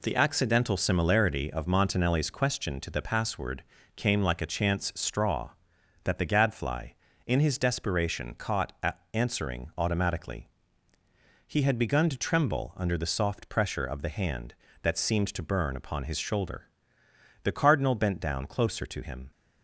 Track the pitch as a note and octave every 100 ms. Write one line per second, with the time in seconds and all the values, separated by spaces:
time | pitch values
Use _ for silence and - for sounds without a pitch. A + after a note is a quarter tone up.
0 | A2+ - D3 - A2 A#2 A#2 F#2+ - F2+
1 | E2 G#2+ G2 C#2 D2 D2+ D2+ F#2 G2 F#2
2 | F2 E2 D2+ - C#3 - - C2+ - D#2
3 | - A2+ A2 - B1+ C2 - - - -
4 | G#2+ G#2 F#2+ E2 E2 - G#2 G2 - -
5 | - - G#2+ C#2 A1+ _ _ _ _ _
6 | - F2 E2+ G#2 A2 - C2 B1 A1 _
7 | _ _ - B2+ D3+ B2+ B2+ - G#2+ F2+
8 | E2+ - A#1 - - G2+ F2+ _ E2+ -
9 | _ A2 A#2+ - C#2 B1 C2+ - E2+ E2+
10 | F2+ E2 - A1+ - _ _ _ _ _
11 | _ _ _ _ _ D3+ C#3 A#2+ A#2 D3
12 | E3 C3 - E3 C3+ B1+ A#1 - F2+ E2+
13 | E2 - G2+ G2+ - - G#2 - C2 D2
14 | D#2+ G#2+ F2+ B1 A#1 - _ - E2+ -
15 | - G#2+ G2+ - D#2+ G2 D2+ C2 - D2
16 | C#2 D2+ - G#2 F2+ - - _ _ _
17 | _ _ - _ G#2 - C#3+ D3+ C3+ A2+
18 | G#2+ F2 D#2 C2+ C2+ - A#2 - - -
19 | B1+ B1+ C2 _ _ _